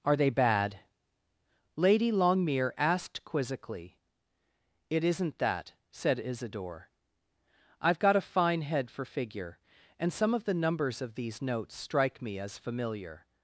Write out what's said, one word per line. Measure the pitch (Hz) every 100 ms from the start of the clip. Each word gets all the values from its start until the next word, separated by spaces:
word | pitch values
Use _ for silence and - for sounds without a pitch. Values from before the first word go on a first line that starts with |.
"Are | -
they | 147 139
bad?" | 123 123 107 101 101 _ _ _ _ _ _ _ _ _
Lady | - 185 214 233
Longmere | 208 180 185 170 131 127 -
asked | 151 180 - -
quizzically? | - 151 123 135 - 98 87 _ _ _ _ _ _ _ _ _ _
"It | 160
isn't | 170 175 175 -
that," | 117 90 - _ _
said | - 160 123
Isidore. | 117 120 117 107 90 85 - _ _ _ _ _ _ _ _ _
"I've | 165 180
got | 196
a | 202
fine | - 185 170 170
head | 147 156 123
for | -
figure, | 131 - 117 104 87 - _ _ _ _
and | 175
some | - 214
of | 233 208
the |
numbers | 175 165 165 139 113
of | 123 110
these | 117 110
notes | 131 117 104 -
strike | - 147 135 -
me | 117 98
as | 104 -
familiar. | - 120 120 107 87 78 _ _